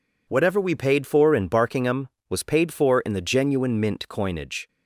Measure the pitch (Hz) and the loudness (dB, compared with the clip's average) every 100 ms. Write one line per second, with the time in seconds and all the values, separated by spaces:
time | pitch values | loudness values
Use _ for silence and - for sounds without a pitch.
0 | _ _ _ 120 175 202 185 151 135 139 | _ _ _ 0 2 0 -2 -2 0 0
1 | 131 151 151 143 92 113 117 135 123 127 | 2 4 4 4 2 2 2 0 -2 -4
2 | 135 _ _ 95 - 151 165 - 139 127 | -8 _ _ -6 -2 0 0 0 2 2
3 | - 98 87 127 139 135 127 110 107 98 | 0 -4 0 0 0 0 -2 0 -2 -4
4 | - - 98 82 67 - - _ | -10 -6 -4 -4 -8 -12 -14 _